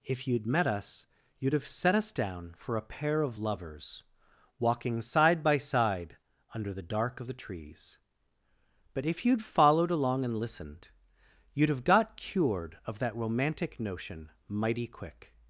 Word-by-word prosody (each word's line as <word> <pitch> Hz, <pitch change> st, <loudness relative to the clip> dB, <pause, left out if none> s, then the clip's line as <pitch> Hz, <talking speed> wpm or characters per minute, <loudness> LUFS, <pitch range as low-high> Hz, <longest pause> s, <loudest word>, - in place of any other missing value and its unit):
If 130 Hz, 0 st, -5 dB
you'd 120 Hz, -3 st, 0 dB
met 165 Hz, +9 st, +3 dB
us 100 Hz, -1 st, -4 dB, 0.4 s
you'd 135 Hz, +2 st, 0 dB
have 150 Hz, -2 st, 0 dB
set 180 Hz, +2 st, +3 dB
us 215 Hz, 0 st, +2 dB
down 90 Hz, -, -5 dB
for 115 Hz, -, -5 dB
a 110 Hz, -, -1 dB
pair 150 Hz, +7 st, -2 dB
of 125 Hz, -8 st, -2 dB
lovers, 90 Hz, -8 st, -6 dB, 0.6 s
walking 120 Hz, 0 st, 0 dB
side 155 Hz, +7 st, +5 dB
by 150 Hz, -1 st, +6 dB
side 115 Hz, -, 0 dB, 0.4 s
under 105 Hz, -3 st, -5 dB
the 95 Hz, -, -8 dB
dark 110 Hz, +8 st, -3 dB
of 125 Hz, -, -9 dB
the 130 Hz, -, -7 dB
trees. 85 Hz, -11 st, -12 dB, 1.0 s
But 135 Hz, -, -3 dB
if 165 Hz, +9 st, -2 dB
you'd 245 Hz, -3 st, +4 dB
followed 165 Hz, -2 st, +6 dB
along 135 Hz, -5 st, +1 dB
and 115 Hz, -3 st, -2 dB
listened 105 Hz, -8 st, -7 dB, 0.6 s
you'd 150 Hz, +2 st, +4 dB
have 130 Hz, -5 st, -2 dB
got 220 Hz, 0 st, +5 dB
cured 90 Hz, -, -1 dB
of 110 Hz, -2 st, -7 dB
that 120 Hz, -2 st, -2 dB
romantic 130 Hz, +8 st, -2 dB
notion 90 Hz, -6 st, -7 dB, 0.2 s
mighty 110 Hz, +3 st, -1 dB
quick. 110 Hz, -, -16 dB
120 Hz, 160 wpm, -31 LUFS, 105-150 Hz, 1.0 s, by